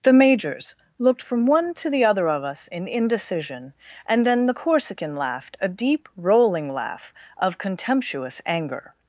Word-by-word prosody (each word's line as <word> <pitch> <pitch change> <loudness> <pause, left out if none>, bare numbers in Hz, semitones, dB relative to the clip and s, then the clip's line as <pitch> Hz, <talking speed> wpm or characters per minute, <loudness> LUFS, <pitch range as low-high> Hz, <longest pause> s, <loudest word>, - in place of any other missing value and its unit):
The 260 - +7
majors 265 -3 +4 0.2
looked 255 0 +2
from 240 -2 -1
one 330 +5 +3
to 320 - -4
the 275 -5 +3
other 195 -5 +3
of 150 -3 -1
us 140 +1 -7
in 175 +2 -8
indecision, 170 - -1 0.3
and 230 +2 +3
then 245 0 +3
the 250 - +2
Corsican 225 - -1
laughed 135 -2 -6
a 195 - 0
deep, 255 +11 -1
rolling 185 -5 +3
laugh 135 - -8 0.2
of 185 -2 -1
contemptuous 190 - -3
anger. 160 -5 -4
210 Hz, 160 wpm, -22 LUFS, 160-255 Hz, 0.3 s, The